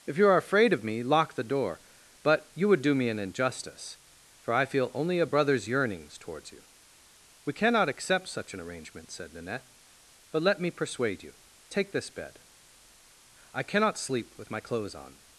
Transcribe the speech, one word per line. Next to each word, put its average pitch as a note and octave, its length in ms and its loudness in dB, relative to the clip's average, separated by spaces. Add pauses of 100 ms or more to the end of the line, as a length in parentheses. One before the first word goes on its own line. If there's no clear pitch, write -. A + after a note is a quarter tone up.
If D3 100 -4
you G3+ 100 6
are F#3+ 100 8
afraid G3+ 360 4
of A#2 100 0
me, A2+ 200 -4
lock D3+ 320 2
the B2+ 80 -2
door, A#2 360 -2 (440)
but D3+ 320 4
you F3 120 0
would F#3 140 6
do C#3+ 140 4
me B2+ 140 2
an G#2+ 100 -2
injustice, - 800 -6 (400)
for - 120 -4
I B2+ 140 4
feel C3 280 0
only E3+ 260 -2
a E3 60 4
brother's C#3 420 2
yearnings A2 480 -2
towards D#2 360 -12
you." - 120 -20 (800)
"We D3 80 -4
cannot G#3+ 380 2
accept F3+ 380 -4
such - 260 -10
an F#2 60 -10
arrangement," E2+ 500 -14
said E2+ 240 -14
Nanette, F2+ 340 -10 (640)
"but D#3 100 0
let F#3+ 160 2
me F3 120 -2
persuade A#2+ 520 -4
you; D2+ 120 -18 (340)
take G2 240 -4
this C3+ 160 -4
bed." - 320 -14 (1120)
"I C3 100 -6
cannot G#3 360 0
sleep - 400 -6
with A2 120 -16
my A2 120 -6
clothes G#2+ 320 -4
on." C2 240 -18 (200)